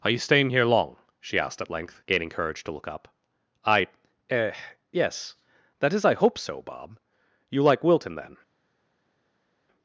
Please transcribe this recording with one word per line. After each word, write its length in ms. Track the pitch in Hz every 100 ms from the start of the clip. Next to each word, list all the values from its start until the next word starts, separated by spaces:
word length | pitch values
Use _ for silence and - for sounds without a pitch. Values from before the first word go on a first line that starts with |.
"Are 60 | 104
you 80 | 120
staying 320 | - 143 135
here 180 | 127
long?" 320 | 120 113 76 - _ _
she 220 | - 95
asked 200 | 73 -
at 100 | 92
length, 320 | 82 80 - -
gaining 220 | 90 82
courage 340 | - 82 78
to 80 | -
look 160 | 73 -
up. 220 | 76 - _ _ _ _ _
"I 220 | - 104 90 _ _ _ _
eh 240 | 123 107 - - - _
yes; 460 | 175 113 - - - _ _ _ _
that 160 | 143
is 100 | 202
I 80 | 196
hope 240 | 113 226 -
so," 240 | - 69
Bob. 380 | - 62 80 110 _ _ _ _ _
"You 140 | 135
like 200 | 147 127
Wilton 320 | 160 165 -
then." 220 | 78 - - _ _ _ _ _ _ _ _ _ _ _ _ _ _